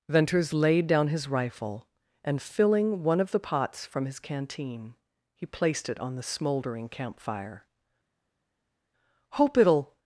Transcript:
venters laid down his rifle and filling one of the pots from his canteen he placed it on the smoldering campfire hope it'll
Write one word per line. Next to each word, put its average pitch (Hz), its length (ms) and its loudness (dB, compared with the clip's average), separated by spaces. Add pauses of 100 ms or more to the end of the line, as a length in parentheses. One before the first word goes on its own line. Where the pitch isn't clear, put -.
venters 160 440 2
laid 156 340 4
down 151 220 4
his 147 180 -4
rifle 120 600 -4 (360)
and 143 180 -2
filling 208 600 0
one 160 160 2
of 190 120 0
the 208 80 0
pots - 460 -4
from 135 200 -4
his 135 140 -10
canteen 131 760 -8 (400)
he - 100 -10
placed - 440 -4
it 117 100 -6
on 127 160 -6
the 127 60 -8
smoldering 127 640 -4
campfire 107 800 -10 (1600)
hope 285 260 4
it'll 165 500 4